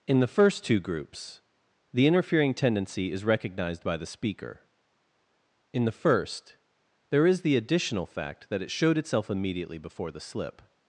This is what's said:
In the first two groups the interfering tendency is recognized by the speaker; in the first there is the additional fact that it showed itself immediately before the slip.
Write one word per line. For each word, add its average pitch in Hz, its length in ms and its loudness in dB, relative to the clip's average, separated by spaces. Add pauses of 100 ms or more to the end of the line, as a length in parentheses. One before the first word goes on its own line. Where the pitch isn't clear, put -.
In 135 120 4
the 123 80 4
first 202 380 2
two 110 140 2
groups - 600 -8 (520)
the 127 140 4
interfering 156 480 2
tendency 101 580 0
is 95 140 -6
recognized 95 580 -2
by 85 140 -2
the 82 80 -8
speaker; - 640 -8 (1040)
in 123 100 2
the 113 80 2
first - 640 -2 (540)
there 147 160 2
is 180 160 2
the 143 160 2
additional 113 480 -2
fact - 440 -10
that 98 120 -2
it 90 100 -8
showed 160 260 2
itself 131 320 -2
immediately 92 480 -4
before 82 320 -8
the 78 120 -12
slip. 80 400 -10 (280)